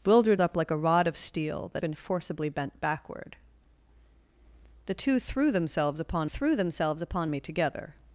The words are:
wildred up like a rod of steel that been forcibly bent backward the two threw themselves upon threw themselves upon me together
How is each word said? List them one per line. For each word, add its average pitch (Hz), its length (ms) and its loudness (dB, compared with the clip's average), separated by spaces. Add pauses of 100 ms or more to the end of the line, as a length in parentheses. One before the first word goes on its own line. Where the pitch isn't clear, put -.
wildred 214 360 6
up 175 160 2
like 160 140 0
a 156 80 0
rod 165 300 4
of 156 100 -2
steel 151 560 -4
that 156 100 -2
been 156 160 -2
forcibly 160 560 -4
bent 143 320 -6
backward - 560 -6 (1500)
the 190 80 -2
two 262 240 2
threw 285 320 2
themselves 156 480 0
upon 160 320 -2
threw 285 300 0
themselves 160 460 -2
upon 170 300 -4
me 143 100 -4
together 156 540 -4 (200)